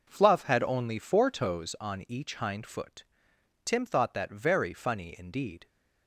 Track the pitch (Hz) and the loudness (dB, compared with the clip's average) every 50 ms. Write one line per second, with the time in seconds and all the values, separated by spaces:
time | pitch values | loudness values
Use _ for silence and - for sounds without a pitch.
0 | _ _ - - 190 214 185 160 - - 131 120 - - 131 127 123 117 113 107 | _ _ 4 6 8 8 8 6 4 2 2 4 4 2 0 -2 -2 -4 -6 -6
1 | - - - 196 247 269 262 - 127 95 87 - 82 117 - - 107 104 98 95 | -2 2 4 4 4 2 0 0 0 0 0 -2 -4 -8 -10 -8 -8 -8 -8 -8
2 | - - 120 127 147 - - - 120 104 98 104 110 - - - - - _ - | -8 -8 -10 -8 -8 -10 -8 -6 -4 -4 -4 -6 -10 -10 -10 -10 -10 -10 _ -20
3 | - _ _ _ _ _ _ _ _ _ _ _ _ - 233 240 254 - - 135 | -20 _ _ _ _ _ _ _ _ _ _ _ _ -2 -2 -2 -2 0 2 2
4 | 120 - - 104 92 - 104 104 110 156 190 170 110 87 - - - 123 113 101 | 2 2 -2 -6 -6 -6 -8 -2 0 2 2 2 0 -2 -6 -4 -4 -4 -4 -4
5 | 85 82 76 - 90 90 - 135 143 104 85 85 - _ _ _ _ _ _ _ | -6 -12 -12 -14 -14 -8 -6 -6 -6 -6 -8 -12 -18 _ _ _ _ _ _ _
6 | _ | _